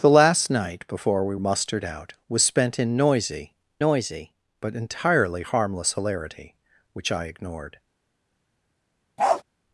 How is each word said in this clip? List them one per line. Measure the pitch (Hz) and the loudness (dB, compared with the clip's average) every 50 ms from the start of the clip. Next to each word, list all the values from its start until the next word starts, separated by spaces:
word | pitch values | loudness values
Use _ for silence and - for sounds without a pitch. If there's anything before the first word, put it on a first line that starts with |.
The | - 147 | 8 8
last | 143 151 151 160 170 - - - | 8 10 8 6 4 2 -2 0
night | 139 117 95 87 87 90 - | 0 -2 -2 -4 -8 -10 -10
before | - 101 92 - 117 101 95 95 | -10 -10 -2 0 0 0 2 0
we | 98 98 98 | -2 -2 -2
mustered | 95 98 98 - - - - 107 98 | 0 0 0 -2 -2 -4 -6 -6 -6
out | 85 78 78 - - - _ _ | -6 -10 -10 -14 -16 -20 _ _
was | _ 117 113 - | _ 0 0 0
spent | - _ 139 127 120 - | 2 _ 2 0 0 0
in | - 123 113 120 | -2 -2 0 2
noisy | 123 143 147 139 120 95 - 76 73 73 - _ _ _ _ _ _ | 2 4 4 2 2 0 -4 -8 -10 -12 -14 _ _ _ _ _ _
noisy, | 147 156 147 131 107 - 78 78 78 _ _ _ _ _ _ _ | 0 2 2 0 -2 -4 -10 -12 -14 _ _ _ _ _ _ _
but | - 110 - | -10 -8 -6
entirely | 117 113 - - - - 165 175 147 104 90 87 90 | -8 -10 -10 -10 -2 0 2 2 2 2 0 -2 -6
harmless | 87 - - 120 107 98 98 90 82 - | -6 -2 0 0 0 0 -4 -4 -4 -4
hilarity, | - - 98 104 98 87 80 73 - - 73 71 _ _ _ _ _ _ _ _ _ | -4 -2 -4 -4 -4 -4 -8 -10 -12 -16 -18 -20 _ _ _ _ _ _ _ _ _
which | 95 - - | -10 -6 -6
I | 104 85 85 | -6 -6 -6
ignored. | 80 82 - 101 92 82 80 73 73 - - _ _ _ _ _ _ _ _ _ _ _ _ _ _ _ _ _ _ _ _ _ _ _ _ _ _ _ - - - - - _ _ _ _ _ _ | -10 -12 -12 -12 -10 -10 -10 -12 -14 -18 -20 _ _ _ _ _ _ _ _ _ _ _ _ _ _ _ _ _ _ _ _ _ _ _ _ _ _ _ 0 2 2 2 0 _ _ _ _ _ _